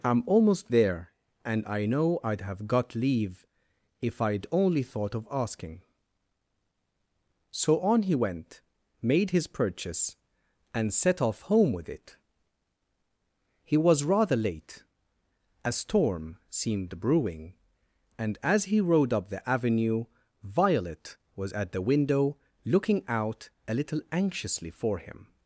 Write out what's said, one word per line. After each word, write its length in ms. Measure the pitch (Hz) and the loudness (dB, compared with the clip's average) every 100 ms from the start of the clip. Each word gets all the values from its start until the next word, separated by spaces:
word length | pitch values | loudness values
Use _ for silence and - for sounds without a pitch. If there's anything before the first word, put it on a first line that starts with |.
I'm 200 | 123 120 | 2 2
almost 480 | - 214 214 190 - | 4 4 6 2 2
there, 400 | 120 104 85 87 _ _ _ | 4 4 0 -10 _ _ _
and 220 | 117 110 101 | -2 -2 -2
I 200 | 104 104 | -2 0
know 340 | 135 165 170 | 0 0 0
I'd 160 | 113 104 | -2 -4
have 280 | 98 98 107 | -6 -8 -2
got 280 | 123 120 117 | -2 0 -4
leave 500 | 135 123 101 90 _ _ _ _ _ _ | 0 0 -2 -8 _ _ _ _ _ _
if 200 | 120 - | -6 -2
I'd 260 | 110 104 - | -2 -2 -2
only 320 | 175 190 160 | 0 2 2
thought 320 | 123 113 104 | -2 -4 -4
of 140 | 117 113 | -4 -6
asking." 520 | 139 113 - 82 90 _ _ _ _ _ _ _ _ _ _ _ _ _ _ _ _ _ | -4 -4 -6 -12 -14 _ _ _ _ _ _ _ _ _ _ _ _ _ _ _ _ _
So 300 | - - 156 | -4 2 2
on 220 | 185 233 | 4 2
he 120 | 190 143 | 2 0
went, 460 | 107 85 - - _ _ _ _ | 0 -4 -12 -20 _ _ _ _
made 300 | 117 151 196 | 0 2 2
his 160 | 180 - | 0 -2
purchase, 720 | - 110 - 90 87 - - _ _ _ _ _ | -2 -2 -2 -10 -6 -8 -8 _ _ _ _ _
and 180 | 117 110 | -2 -2
set 260 | - 180 185 | 0 0 2
off 240 | 120 - | -2 -2
home 300 | - 214 180 | 2 4 4
with 160 | 90 82 | 0 -8
it. 280 | 71 - - _ _ _ _ _ _ _ _ _ _ _ _ _ _ | -12 -14 -20 _ _ _ _ _ _ _ _ _ _ _ _ _ _
He 140 | _ 151 | _ 2
was 260 | 170 151 | 4 4
rather 340 | 143 202 214 120 | 4 2 2 2
late: 460 | 107 80 - - _ _ _ _ _ _ _ _ | 0 -4 -14 -20 _ _ _ _ _ _ _ _
a 80 | 123 | -6
storm 640 | - - 214 139 87 80 87 _ | -4 -2 2 2 0 -8 -14 _
seemed 500 | - 117 101 92 90 | -6 -2 -2 -4 -4
brewing, 540 | 110 160 110 80 80 - _ _ _ _ _ - | 0 0 0 -6 -16 -20 _ _ _ _ _ -6
and 180 | 110 101 | -6 -4
as 220 | 143 208 | 0 0
he 160 | 190 214 | 2 0
rode 340 | 180 165 131 | 4 4 4
up 140 | 110 95 | 0 -4
the 120 | 98 - | -10 -4
avenue 560 | 127 120 113 113 113 117 _ _ _ | -2 2 2 2 -2 -6 _ _ _
Violet 760 | 101 104 196 143 87 78 - - _ | -6 0 2 2 -2 -10 -16 -20 _
was 180 | - 98 | -8 -6
at 180 | 104 95 | -4 -4
the 100 | 98 | -2
window 560 | 95 143 139 139 139 - _ _ 113 | 2 2 2 2 0 -4 _ _ 0
looking 360 | 180 208 202 - | 0 2 0 0
out 400 | 117 110 110 - _ - | -2 -2 -6 -16 _ -4
a 60 | |
little 280 | 113 147 156 - | -4 -2 -6 -4
anxiously 560 | 170 196 - 101 - 82 | -2 -2 -2 -6 -8 -8
for 300 | - 113 92 | -4 -4 -2
him. 340 | - - - _ | -8 -20 -20 _